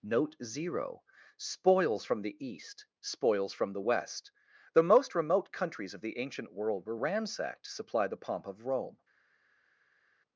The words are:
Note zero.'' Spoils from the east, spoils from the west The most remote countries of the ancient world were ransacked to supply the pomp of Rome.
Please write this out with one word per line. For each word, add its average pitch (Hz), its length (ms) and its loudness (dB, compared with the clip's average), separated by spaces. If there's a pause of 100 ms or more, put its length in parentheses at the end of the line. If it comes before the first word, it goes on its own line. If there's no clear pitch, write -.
Note 120 380 0
zero.'' 117 640 -6 (340)
Spoils 180 680 4
from 113 180 0
the 101 180 -6
east, - 480 -12 (140)
spoils 101 500 0
from 101 220 -2
the 98 80 -4
west 101 520 -2 (420)
The 165 100 8
most 220 320 6
remote 175 360 0
countries 101 440 -6
of 90 60 -14
the 113 180 -6
ancient 120 340 -8
world 101 320 -2
were 113 100 -6
ransacked 143 720 -4
to - 80 -14
supply 107 340 0
the 101 140 -6
pomp 92 260 -6
of 101 200 -12
Rome. 123 340 -2 (1400)